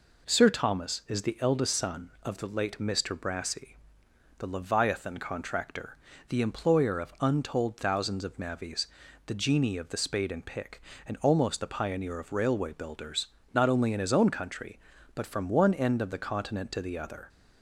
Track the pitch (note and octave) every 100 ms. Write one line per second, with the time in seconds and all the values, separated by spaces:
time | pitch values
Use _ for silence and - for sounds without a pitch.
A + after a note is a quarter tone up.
0 | _ _ - - A#3 - A2 F#2+ E2+ -
1 | - G#2+ A#2 A2+ B2+ C3 C3 - G2 F2+
2 | F2 - - G2+ G2+ G#2 G#2 - G#2+ G2
3 | - F2 F#2+ F#2 - - - - - _
4 | _ _ _ _ F#2+ F#2 F#2 A2 A#2 F#2
5 | G2 F2+ - F2 - F2+ - - - -
6 | - - - B2 A2+ - E3+ D#3+ B2+ F2
7 | E2+ - C3+ C#3+ C3+ B2+ A#2 G#2+ G2+ G2
8 | G2 G2 F#2 - F2 E2+ E2+ E2 - -
9 | - - - G#2+ C3+ D3 B2 F#2 D#2+ -
10 | - G#2 F#2+ E2+ - - - - - -
11 | - A2 C#3 D#3+ A2+ - - - G#2 F#2+
12 | F#2 E2+ E2 G2+ A#2+ A#2 E2+ D2+ E2 D2+
13 | D#2 D#2 - _ _ B2 B2+ B2+ A#2 G#2
14 | F#2+ C#3+ A3 - F#2 - - - - -
15 | - - A2 G#2+ F#2 B2 G3 F#3 B2+ A#2+
16 | G2+ A2 - G#2 - G2+ F#2+ G#2+ F2+ E2+
17 | D#2 - - _ - _